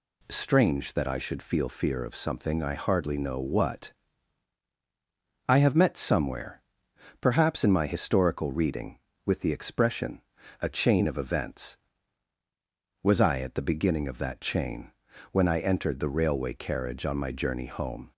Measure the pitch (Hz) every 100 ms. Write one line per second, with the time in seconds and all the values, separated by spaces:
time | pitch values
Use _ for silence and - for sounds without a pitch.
0 | _ _ - - - 135 104 71 - -
1 | 67 64 - 71 - 78 65 - 80 64
2 | 58 - - 65 78 80 73 71 - 92
3 | 73 73 69 65 67 95 78 - - _
4 | _ _ _ _ _ _ _ _ _ _
5 | _ _ _ _ - 135 143 147 131 -
6 | - 95 71 60 - - _ _ _ _
7 | - _ 131 123 160 - 104 92 76 82
8 | - 101 90 82 73 69 78 60 55 -
9 | _ _ - 92 85 73 - - 117 -
10 | - - _ _ - - 82 - - 101
11 | 78 69 67 80 57 - - - _ _
12 | _ _ _ _ _ _ _ _ _ _
13 | 98 101 95 67 65 - 69 80 95 78
14 | 69 64 67 64 - 90 65 58 57 _
15 | _ - - 95 90 82 92 92 - 67
16 | 73 71 80 69 64 60 - 69 64 65
17 | 76 69 67 64 69 64 60 - 69 57
18 | 64